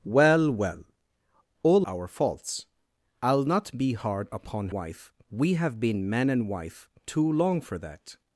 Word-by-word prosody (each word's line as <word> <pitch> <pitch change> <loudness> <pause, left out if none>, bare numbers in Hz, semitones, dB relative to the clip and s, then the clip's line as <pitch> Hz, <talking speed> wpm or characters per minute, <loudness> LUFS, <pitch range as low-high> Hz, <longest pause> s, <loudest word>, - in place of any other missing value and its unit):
Well, 155 +7 +6
well, 105 - -3 0.8
all 185 +4 +6
our 90 - -7
faults. 90 - -3 0.6
I'll 135 +2 +3
not 175 -2 0
be 130 0 0
hard 100 -2 -4
upon 105 -2 -7
wife. 90 -5 -9 0.2
We 145 - +1
have 165 -9 -1
been 110 -4 -1
man 125 +6 +2
and 120 -5 0
wife 90 -5 -9 0.2
too 155 0 +1
long 170 +2 +2
for 95 -10 -9
that. - - -15
125 Hz, 150 wpm, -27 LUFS, 100-155 Hz, 0.8 s, Well